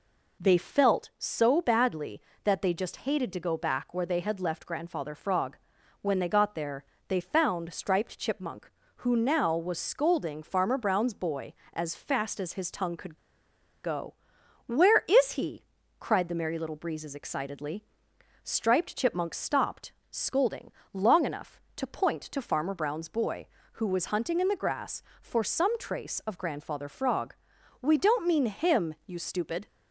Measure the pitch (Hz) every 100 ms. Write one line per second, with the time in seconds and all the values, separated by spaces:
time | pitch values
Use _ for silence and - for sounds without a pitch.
0 | _ _ _ _ 185 180 - - 269 165
1 | - _ - - 233 302 285 226 247 160
2 | 139 104 _ _ - 196 185 170 185 -
3 | 262 294 240 175 170 160 160 131 - 180
4 | 175 175 180 202 175 156 - 160 170 156
5 | 139 147 196 185 135 - _ _ _ _
6 | 196 190 180 208 208 156 147 139 _ _
7 | _ 185 - 320 285 175 170 - - 196
8 | - - - - 180 - - _ _ _
9 | 247 233 233 311 180 165 170 170 - -
10 | 302 349 175 147 151 185 190 254 208 196
11 | 240 196 175 139 - - - - 170 -
12 | - 262 214 - 180 - 180 - 180 170
13 | 175 - _ _ _ _ _ _ 170 147
14 | - _ _ _ _ _ - 240 381 440
15 | - 466 571 - 165 110 _ _ _ _
16 | - 196 175 170 160 165 160 156 165 156
17 | 151 139 - 156 139 143 147 202 _ _
18 | _ _ _ _ - - 226 262 339 -
19 | 247 175 170 - - 277 151 - - _
20 | _ - - 269 254 127 - _ _ 190
21 | 202 330 233 123 - - _ - - -
22 | 349 160 - 277 - 151 170 190 151 156
23 | 170 226 185 90 80 _ _ - 214 185
24 | - 208 233 339 370 403 185 131 101 -
25 | - - - 233 214 - 381 466 - 156
26 | - - - 185 175 147 - 147 143 -
27 | 262 170 117 - _ _ - _ 262 302
28 | 392 494 339 320 240 185 359 262 165 156
29 | - 175 - 180 160 170 202 _ _